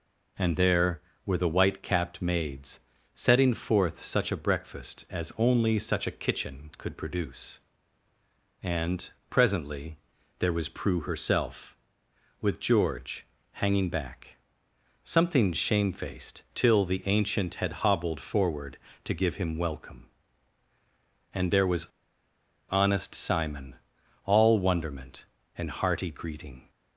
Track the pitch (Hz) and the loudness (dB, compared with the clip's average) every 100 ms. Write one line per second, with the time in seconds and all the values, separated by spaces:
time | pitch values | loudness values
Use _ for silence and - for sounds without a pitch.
0 | _ _ _ - 90 85 92 87 90 82 | _ _ _ -2 0 2 4 4 2 0
1 | _ _ - 90 87 85 95 95 - 90 | _ _ -4 0 2 4 2 2 0 0
2 | 85 - 87 87 78 69 69 - _ _ | 0 -4 -2 0 -2 -6 -10 -12 _ _
3 | _ - - 123 131 113 - 107 90 - | _ -2 2 4 4 0 2 2 2 -2
4 | - 104 - 85 101 92 - 71 - - | -2 -2 0 -2 0 -2 -4 -12 -10 -12
5 | - 90 85 - 120 123 113 110 - 101 | -8 -6 -6 0 2 4 2 0 0 -2
6 | - - - - - 69 73 - 87 - | -2 -4 -4 -2 -6 -10 -14 -10 -10 -6
7 | 78 87 73 - - - _ _ _ _ | -4 -4 -4 -8 -14 -14 _ _ _ _
8 | _ _ _ _ _ _ 92 85 82 90 | _ _ _ _ _ _ -4 -2 -2 -4
9 | - _ _ - 120 95 73 73 76 78 | -6 _ _ 4 4 2 -4 -8 -8 -12
10 | _ _ _ _ 90 85 80 - 104 90 | _ _ _ _ 0 0 -4 -2 0 0
11 | 85 80 - 90 67 - - _ _ _ | -2 -4 0 0 0 -10 -20 _ _ _
12 | _ _ _ _ 104 92 - 113 87 65 | _ _ _ _ -2 -2 2 4 4 -2
13 | - - _ _ _ - 101 101 92 82 | -10 -14 _ _ _ -2 0 2 0 -2
14 | 65 - - _ _ _ _ _ _ _ | -6 -14 -20 _ _ _ _ _ _ _
15 | - 165 175 139 98 85 - 104 101 87 | 0 2 4 4 2 0 0 2 2 -2
16 | 73 67 - - _ - 120 107 90 95 | -10 -10 -14 -16 _ 0 4 4 2 -2
17 | 98 104 101 - 90 - 87 - 107 95 | 0 0 2 -2 -2 -2 -6 0 2 2
18 | 85 78 - 107 92 76 69 - - - | 0 -4 -2 0 0 -2 -8 -14 -20 -14
19 | - 85 92 - 85 80 85 76 - 62 | -6 -2 -2 0 -4 0 -2 -4 -10 -18
20 | - _ _ _ _ _ _ _ _ _ | -20 _ _ _ _ _ _ _ _ _
21 | _ _ _ 98 92 98 95 87 - _ | _ _ _ -2 2 4 4 0 -2 _
22 | _ _ _ _ _ _ _ 98 98 101 | _ _ _ _ _ _ _ 2 4 2
23 | - - - 87 78 71 67 67 _ _ | -2 -6 0 0 0 -6 -10 -16 _ _
24 | _ _ - 104 113 110 92 87 78 69 | _ _ 2 4 6 6 4 2 -2 -8
25 | 65 - - _ _ - 80 - 95 85 | -12 -16 -20 _ _ -8 -6 -2 -2 0
26 | 87 71 82 76 73 65 - _ _ | -4 -6 -8 -8 -12 -14 -18 _ _